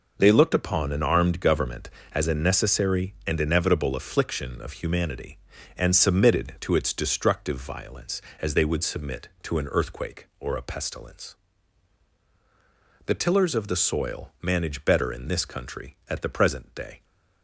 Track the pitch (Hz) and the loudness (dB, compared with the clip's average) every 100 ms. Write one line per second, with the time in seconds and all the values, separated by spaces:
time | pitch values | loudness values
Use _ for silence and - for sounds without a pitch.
0 | _ - 101 110 165 - - 85 73 71 | _ 4 6 8 6 2 0 -2 0 0
1 | 71 85 87 85 82 76 64 57 - - | 2 4 4 4 2 2 0 -6 -12 -18
2 | - 73 78 78 85 98 104 - 98 92 | -8 -2 0 2 2 2 0 0 0 0
3 | 92 - - 80 76 87 87 85 71 65 | -2 -8 -6 -2 2 2 4 2 2 -4
4 | - - 131 - 64 58 55 - 82 87 | -2 -2 0 -4 -8 -10 -12 -8 -2 -2
5 | 85 64 - - - - - - 90 90 | -2 -6 -12 -18 -20 -20 -20 -2 2 4
6 | - 90 117 - - - - 82 - - | 4 6 4 4 -4 -10 0 0 0 -4
7 | 76 - 107 - - 67 64 60 52 64 | -4 0 0 0 -4 -6 -6 -10 -12 -16
8 | 60 - - - 78 76 78 80 - - | -12 -12 -14 -6 -2 2 2 0 -2 -6
9 | 71 60 - _ - 80 71 87 76 - | -8 -10 -12 _ -4 -4 0 0 0 -6
10 | 58 - - _ 71 65 - - - 57 | -10 -10 -20 _ -6 -4 -6 -8 -8 -10
11 | 55 - - - _ _ _ _ _ _ | -16 -18 -20 -20 _ _ _ _ _ _
12 | _ _ _ _ _ _ _ _ _ _ | _ _ _ _ _ _ _ _ _ _
13 | - 104 - 196 180 120 104 90 - 76 | -4 0 2 4 4 0 0 -2 0 -2
14 | 62 52 - _ 87 90 82 69 - 87 | -4 -6 -14 _ -2 0 0 -2 2 2
15 | 62 60 65 90 - - 60 - - _ | 2 -4 -4 -4 -4 -10 -10 -14 -14 _
16 | _ 78 76 - 92 65 - - 53 - | _ -6 -6 2 2 2 -10 -12 -12 -14
17 | _ _ _ _ | _ _ _ _